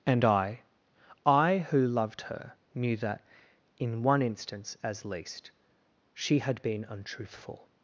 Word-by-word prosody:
And 125 -3 +4
I, 105 +1 +3 0.6
I 150 +7 +7
who 135 -4 +5
loved 110 -3 -1
her, - - -11 0.2
knew 120 -2 -1
that, 105 -1 -5 0.5
in 115 -1 -3
one 140 +1 +5
instance, 105 -4 -5
as - - -5
least, - - -9 0.6
she 150 - +2
had 130 -4 -3
been 110 -1 -3
untruthful. 100 -2 -12
120 Hz, 130 wpm, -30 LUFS, 110-135 Hz, 0.6 s, I